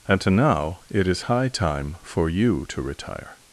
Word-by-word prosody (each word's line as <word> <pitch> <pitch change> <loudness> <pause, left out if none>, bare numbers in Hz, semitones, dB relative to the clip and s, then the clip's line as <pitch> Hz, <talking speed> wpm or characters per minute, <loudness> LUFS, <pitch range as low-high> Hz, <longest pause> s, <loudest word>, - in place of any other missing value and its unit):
And 95 -1 +3
now 90 - +2
it 100 -3 +1
is 90 -1 0
high 125 +5 +1
time 75 - -3
for 80 -1 -1
you 105 +5 +1
to - - -6
retire. 70 +2 -10
90 Hz, 170 wpm, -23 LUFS, 80-110 Hz, -, And